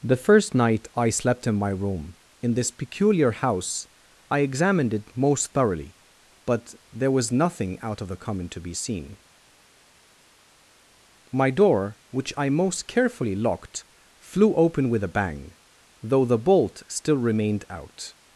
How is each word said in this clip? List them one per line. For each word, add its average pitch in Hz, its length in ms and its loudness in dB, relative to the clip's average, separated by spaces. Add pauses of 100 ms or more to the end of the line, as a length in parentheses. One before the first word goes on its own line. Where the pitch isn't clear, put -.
The 123 140 2
first 208 380 4
night 117 400 2
I 117 160 0
slept - 340 -2
in 117 100 0
my 101 140 0
room 92 460 -4 (260)
in 120 140 0
this 120 160 -2
peculiar 170 600 0
house - 560 -4 (440)
I 143 80 2
examined 143 560 0
it 104 200 -8
most 135 380 0
thoroughly, 92 420 -2 (480)
but 117 300 -4 (180)
there 127 200 -2
was 127 200 0
nothing 123 520 -2
out 110 180 -8
of 104 60 -8
the 92 80 -8
common 92 340 -8
to 90 120 -12
be 87 120 -10
seen. 87 440 -8 (2250)
My 135 200 2
door, 127 460 4 (120)
which 131 260 -4
I 139 140 0
most 175 380 0
carefully 233 480 0
locked, 104 480 -4 (340)
flew 202 380 2
open 165 340 2
with 113 140 0
a 110 40 -4
bang, 82 460 -4 (480)
though 131 220 2
the 120 160 2
bolt 143 480 2
still - 300 -2
remained 110 520 0
out. - 440 -16 (220)